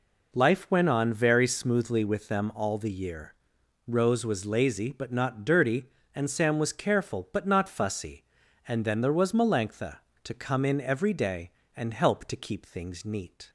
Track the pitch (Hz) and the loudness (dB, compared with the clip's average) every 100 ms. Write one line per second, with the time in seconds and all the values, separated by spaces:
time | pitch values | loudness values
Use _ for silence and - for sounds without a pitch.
0 | _ _ _ 123 139 190 - 185 175 117 | _ _ _ 2 4 2 2 2 4 4
1 | 113 107 120 120 123 - 127 120 117 117 | 2 2 4 6 4 0 0 0 2 0
2 | 104 104 - 104 104 110 107 107 110 95 | 0 -2 -2 -2 -2 -4 -4 -2 -4 -6
3 | 92 80 78 _ _ _ _ _ - 117 | -8 -8 -14 _ _ _ _ _ -4 2
4 | 117 123 113 98 101 110 135 101 117 - | 2 2 0 -4 -2 2 2 0 -6 -6
5 | 127 123 127 110 104 175 127 123 131 _ | -6 -2 -2 -4 2 4 4 0 -6 _
6 | _ 143 139 - 156 151 151 - 202 208 | _ -6 -6 0 0 2 -2 -4 0 0
7 | - 98 90 202 196 196 190 - 98 - | 0 -8 -6 -6 2 0 0 -4 -4 -4
8 | 78 71 _ _ _ _ - 117 110 107 | -10 -16 _ _ _ _ -6 -2 0 0
9 | 127 156 185 226 233 147 110 - 85 - | 2 2 2 2 4 2 0 -6 -12 -12
10 | _ _ - - - 135 139 139 131 135 | _ _ -12 -10 -2 0 2 0 -2 0
11 | 208 175 101 90 85 _ _ - 117 113 | 0 0 -2 -4 -10 _ _ -8 -8 2
12 | 160 101 - 120 - 101 - 92 87 87 | 2 2 -6 -10 -8 -8 -8 -10 -10 -10
13 | 107 104 90 _ - | -6 -6 -8 _ -20